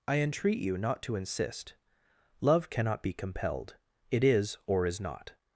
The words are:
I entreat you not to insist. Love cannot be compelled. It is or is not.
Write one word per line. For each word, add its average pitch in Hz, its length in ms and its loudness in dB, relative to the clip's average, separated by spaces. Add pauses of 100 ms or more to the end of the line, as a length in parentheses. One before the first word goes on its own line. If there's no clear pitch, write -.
I 139 120 2
entreat 151 380 2
you 92 200 0
not 110 260 0
to 113 120 -2
insist. - 600 -4 (640)
Love 165 300 4
cannot 113 340 -2
be 92 100 -2
compelled. 82 640 -6 (340)
It 123 140 2
is 110 420 4
or 92 200 2
is 90 140 -2
not. 76 340 -8 (220)